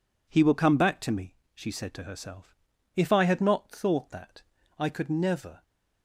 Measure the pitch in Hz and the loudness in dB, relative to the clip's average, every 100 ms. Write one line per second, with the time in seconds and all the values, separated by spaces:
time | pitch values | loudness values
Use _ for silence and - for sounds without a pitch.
0 | _ _ _ 160 151 147 160 143 185 - | _ _ _ 4 4 4 4 4 2 0
1 | - 104 92 _ _ - 110 - 95 - | -4 -4 -6 _ _ -12 -10 -8 -10 -12
2 | 92 90 101 95 - _ _ _ _ - | -14 -14 -14 -16 -20 _ _ _ _ -4
3 | 170 202 180 180 196 208 _ - 202 151 | 2 2 2 2 2 0 _ -6 -2 -2
4 | - 92 90 - _ _ _ - 151 147 | -4 -16 -16 -20 _ _ _ -6 -6 -4
5 | 147 156 185 175 87 78 _ _ _ _ | -4 -2 -2 -4 -8 -20 _ _ _ _